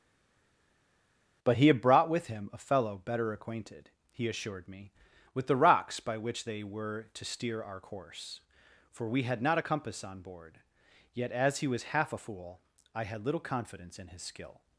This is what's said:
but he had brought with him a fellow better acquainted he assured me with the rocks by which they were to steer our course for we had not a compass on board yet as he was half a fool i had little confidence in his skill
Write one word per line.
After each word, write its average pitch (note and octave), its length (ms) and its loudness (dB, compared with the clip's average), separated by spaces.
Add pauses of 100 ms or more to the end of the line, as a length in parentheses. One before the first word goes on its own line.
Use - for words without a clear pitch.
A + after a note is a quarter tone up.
(1400)
but A#2+ 140 6
he C#3 100 8
had C#3+ 140 8
brought C#3 280 8
with E3+ 180 0
him G#2 260 -8
a - 40 -16
fellow A2 460 0
better A#2 300 -2
acquainted G2+ 560 -10 (220)
he A#2+ 160 -4
assured G2 420 -6
me G2 220 -16 (420)
with C3 140 -4
the C#3+ 80 6
rocks C3 440 6
by A2+ 180 -4
which A#2 280 -4
they G#2+ 180 -6
were G#2+ 520 -6
to - 100 -10
steer A2+ 380 -4
our F#2+ 180 -10
course - 640 -14 (500)
for A#2 160 -6
we B2+ 160 0
had A#2 180 -2
not D#3+ 180 2
a E3 40 0
compass C3 420 -4
on F#2+ 180 -12
board F2 380 -16 (540)
yet A#2+ 180 -2
as C3+ 280 4
he D3+ 80 0
was A#2+ 260 -2
half D3+ 180 2
a A2 60 -4
fool F2+ 460 -12 (340)
i A2+ 80 -2
had G#2 220 -8
little D#3 160 0
confidence G2 580 -6
in F#2+ 80 -14
his F2 160 -16
skill - 380 -14 (180)